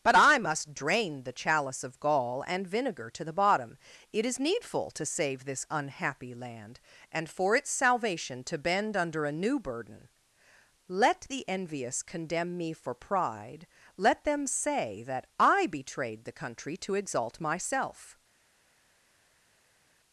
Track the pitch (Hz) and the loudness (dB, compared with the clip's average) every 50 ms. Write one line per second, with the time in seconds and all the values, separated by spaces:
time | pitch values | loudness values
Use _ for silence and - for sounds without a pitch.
0 | _ 226 233 180 220 277 302 262 202 160 160 - - 151 143 - 135 151 180 233 | _ 8 8 10 10 10 8 6 4 0 -2 -2 -4 -8 -10 -4 0 2 2 2
1 | 226 170 147 135 123 127 - - - 175 156 151 143 131 131 - - 127 - _ | 0 -2 -6 -6 -8 -10 -10 -2 2 4 4 4 2 0 -4 -6 -8 -10 -10 _
2 | - 147 151 139 123 120 123 135 - - 180 185 196 175 185 226 269 262 180 - | 2 4 4 4 2 0 -4 -4 -4 -2 -4 -4 -2 -2 -2 -2 0 -2 -4 -4
3 | 113 117 - - 165 160 156 190 196 208 190 143 120 110 - - - - - - | -10 -12 -10 -8 -8 -4 0 2 4 6 6 4 2 -4 -12 -20 -20 -20 -20 -20
4 | - _ - 208 220 262 240 254 269 311 392 480 466 - - 143 90 73 - - | -18 _ -2 0 0 0 -2 0 0 0 0 0 -2 -2 -2 -2 -2 -2 -6 -6
5 | 160 - - - 160 139 135 127 127 139 135 - - _ 147 151 143 139 - - | -6 -4 -2 0 0 -2 -2 -4 -6 -8 -8 -8 -6 _ -4 -4 -4 -4 -8 -4
6 | 180 151 131 _ 127 123 123 120 123 123 117 113 104 104 123 - _ - - - | -4 -4 -4 _ -14 -14 -12 -12 -12 -12 -12 -14 -16 -18 -18 -20 _ -20 -20 -20
7 | - _ - 156 160 151 - - 185 190 220 277 - - - - 277 247 247 233 | -20 _ -6 -6 -6 -4 -2 0 2 4 4 2 2 -2 -2 2 4 4 4 4
8 | 233 220 175 160 - - 131 123 131 - 175 151 139 170 175 196 214 220 202 190 | 0 -2 -2 -2 -6 -8 -8 -8 -6 -6 -6 -2 0 0 0 2 0 0 0 0
9 | 170 170 151 160 151 147 147 160 185 226 285 277 190 135 117 117 113 - 110 110 | 0 0 0 -2 -2 -2 -2 0 0 0 0 0 -2 -6 -8 -8 -10 -12 -16 -20
10 | 120 - _ _ _ _ _ _ _ _ - - _ _ _ _ _ - 180 190 | -20 -20 _ _ _ _ _ _ _ _ -20 -20 _ _ _ _ _ -6 2 4
11 | 233 302 370 - - - 269 262 - - 190 190 185 160 156 139 123 120 - - | 4 4 4 2 -6 -8 -8 -8 -4 -4 -4 -4 -4 -4 -4 -6 -4 -4 -6 -6
12 | - - - 170 165 147 165 165 170 175 175 175 165 160 160 - - 135 120 _ | -8 -6 -8 -8 -4 -2 -2 -2 -2 -2 -4 -4 -4 -4 -6 -6 -6 -8 -8 _
13 | - - 202 185 165 131 110 104 104 123 139 156 170 _ _ - - - _ - | -4 -2 0 0 0 0 -2 -6 -12 -14 -16 -18 -20 _ _ -20 -20 -20 _ 2
14 | 185 226 311 - _ 311 294 294 285 269 - - - 294 294 254 156 113 98 101 | 4 4 4 4 _ 0 0 0 -2 -2 -4 -2 0 0 0 0 0 -2 -4 -8
15 | 117 135 131 127 - _ _ - 220 277 349 403 370 226 151 139 131 - - - | -6 -4 -6 -6 -6 _ _ 4 6 6 6 4 2 0 -2 -8 -10 -8 -6 -4
16 | 135 117 110 110 117 127 - - 156 127 117 - - 143 156 - - - 196 202 | -4 -4 -6 -8 -12 -14 -10 -8 -10 -10 -10 -10 -8 -8 -8 -8 -4 -2 -2 -2
17 | 202 190 - 139 117 117 - - 165 151 160 180 - - 269 269 220 131 - - | -2 0 -2 -2 -2 -2 -6 -6 -4 -2 -2 -2 -2 -2 -2 -2 -2 -4 -6 -14
18 | - - - _ _ _ _ _ _ _ _ _ _ _ _ _ _ _ _ _ | -20 -20 -20 _ _ _ _ _ _ _ _ _ _ _ _ _ _ _ _ _
19 | _ _ _ _ _ _ _ _ _ _ _ _ _ _ _ _ _ _ _ _ | _ _ _ _ _ _ _ _ _ _ _ _ _ _ _ _ _ _ _ _
20 | _ _ | _ _